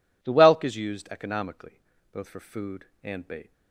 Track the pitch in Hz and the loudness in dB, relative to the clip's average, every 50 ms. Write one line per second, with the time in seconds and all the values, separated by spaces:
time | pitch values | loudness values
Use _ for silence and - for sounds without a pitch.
0 | _ _ _ _ _ 131 123 147 160 160 160 156 - 135 110 110 107 104 104 98 | _ _ _ _ _ 0 6 8 8 8 8 6 -2 -6 -6 -6 -6 -8 -8 -10
1 | - - 98 - - 101 104 107 101 90 82 _ - 82 - _ _ _ _ _ | -12 -16 -14 -12 -8 -6 -6 -6 -6 -8 -12 _ -20 -20 -20 _ _ _ _ _
2 | _ _ _ 101 98 - - 92 - - - 113 101 98 95 95 - _ _ _ | _ _ _ -14 -14 -12 -16 -20 -20 -14 -12 -10 -10 -10 -12 -14 -16 _ _ _
3 | - 104 98 92 87 _ 82 78 76 - _ _ _ _ | -12 -12 -12 -12 -10 _ -14 -14 -14 -20 _ _ _ _